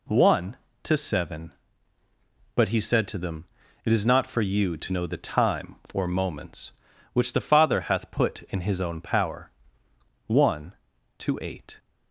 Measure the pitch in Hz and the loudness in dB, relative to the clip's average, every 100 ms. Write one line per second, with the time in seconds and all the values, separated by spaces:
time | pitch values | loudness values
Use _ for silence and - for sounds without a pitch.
0 | - 110 185 120 90 - _ _ - 151 | 2 4 6 4 -2 -10 _ _ -2 -2
1 | - 101 85 80 80 _ _ _ _ _ | 0 0 -2 -6 -10 _ _ _ _ _
2 | _ _ _ _ _ - 104 110 - 113 | _ _ _ _ _ 0 2 0 2 0
3 | 101 95 87 80 - _ _ _ - 110 | 0 -4 -6 -6 -12 _ _ _ 0 2
4 | 107 127 - - 101 104 95 80 - 92 | 4 2 2 -2 0 2 0 -2 -4 -2
5 | 87 85 - - 113 82 - - - - | -2 -6 -2 0 0 0 -8 -18 -8 -4
6 | 90 90 95 76 85 - - _ _ _ | -2 0 -2 -4 -12 -12 -12 _ _ _
7 | _ 123 123 131 - 151 156 104 - 95 | _ -2 0 -2 2 4 4 0 0 -2
8 | - - 120 - - 95 90 92 87 82 | -2 0 0 0 -6 -4 -2 -2 -2 -6
9 | - 110 87 76 - _ _ _ _ _ | -2 0 0 -4 -14 _ _ _ _ _
10 | _ _ - 117 135 76 78 - _ _ | _ _ 0 2 2 0 -10 -18 _ _
11 | _ _ - 135 85 - - - _ _ | _ _ -6 -4 -6 -10 -18 -20 _ _
12 | _ | _